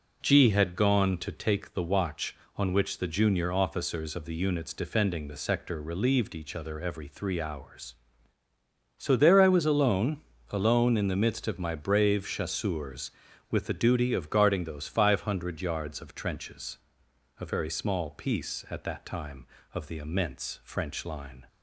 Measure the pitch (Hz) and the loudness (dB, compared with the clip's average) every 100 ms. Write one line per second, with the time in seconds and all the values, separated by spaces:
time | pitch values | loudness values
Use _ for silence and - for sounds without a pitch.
0 | _ _ - 143 123 98 92 90 104 101 | _ _ 4 6 6 6 2 4 4 4
1 | 95 95 - 80 - 101 - - 85 98 | 4 0 -4 -4 -2 -2 -2 -4 0 2
2 | 82 71 - - _ - 98 95 95 - | 0 -4 -10 -10 _ -2 2 2 0 -4
3 | 90 80 107 92 87 92 92 92 - 82 | -4 2 2 4 0 0 0 -2 -4 -4
4 | 80 82 78 82 95 87 80 - 85 113 | -4 -6 -6 -2 -2 -2 -6 -8 -2 0
5 | 101 85 73 71 - 95 - 80 76 85 | 0 -2 -6 -8 -2 -2 -2 -8 -4 -2
6 | 123 135 113 82 76 82 78 78 87 80 | 2 2 0 -6 -8 -8 -6 -4 -6 -6
7 | 76 - 101 87 78 76 69 - - - | -12 -6 -2 -2 -4 -6 -12 -16 -16 -18
8 | _ _ _ _ _ _ _ _ _ _ | _ _ _ _ _ _ _ _ _ _
9 | - 127 151 190 190 185 151 147 135 95 | 0 6 8 8 8 6 2 4 4 4
10 | 120 151 - _ _ 101 107 120 120 113 | 2 -2 -10 _ _ 0 4 4 4 2
11 | 98 95 113 110 - 95 87 80 85 104 | 2 2 0 0 -6 -4 -4 -4 0 4
12 | 104 101 95 - 87 - 101 80 71 64 | 4 2 -2 -6 -4 -2 -2 -2 -6 -8
13 | - _ - - _ 107 - 85 117 123 | -12 _ -20 -20 _ -2 -2 2 2 4
14 | 123 107 78 107 104 95 80 73 - - | 2 -2 0 4 4 4 -2 -8 -4 2
15 | 104 101 107 95 90 80 87 80 76 - | 2 2 0 -4 -4 -4 -4 -2 -4 -8
16 | 73 - 92 76 - - - - _ _ | -14 -8 -6 -6 -10 -14 -14 -14 _ _
17 | _ _ _ _ 90 92 78 - 104 92 | _ _ _ _ -4 -4 -4 -4 -2 -2
18 | 78 - 135 101 - - - 85 - 78 | -4 -6 -4 -4 -4 -12 -10 -8 -8 -8
19 | - 85 76 65 64 - _ 92 76 80 | -8 -8 -8 -10 -16 -20 _ -8 -6 -8
20 | 73 92 82 67 - - - - 78 - | -4 -2 -2 -6 -12 -12 -8 -6 -4 -6
21 | 85 76 71 64 64 _ | -8 -8 -10 -14 -20 _